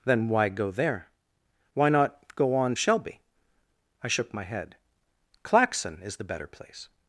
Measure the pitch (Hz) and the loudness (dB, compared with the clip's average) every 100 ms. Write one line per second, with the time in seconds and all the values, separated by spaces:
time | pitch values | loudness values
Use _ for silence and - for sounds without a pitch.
0 | - 120 113 110 104 95 101 95 156 104 | 2 2 4 2 2 0 -4 -2 -2 -4
1 | - _ _ _ _ _ _ - 147 147 | -10 _ _ _ _ _ _ 2 4 4
2 | 143 - _ - 135 131 127 120 - 226 | 2 -2 _ 0 0 2 0 0 0 0
3 | 113 - _ _ _ _ _ _ _ _ | -2 -16 _ _ _ _ _ _ _ _
4 | 123 - 117 107 95 107 78 - _ _ | -6 -4 -4 -8 -8 -8 -8 -16 _ _
5 | _ _ _ _ - 220 254 - 92 80 | _ _ _ _ 2 4 4 -2 -8 -10
6 | 98 - 101 82 76 - - - - _ | -12 -12 -8 -8 -10 -14 -20 -18 -20 _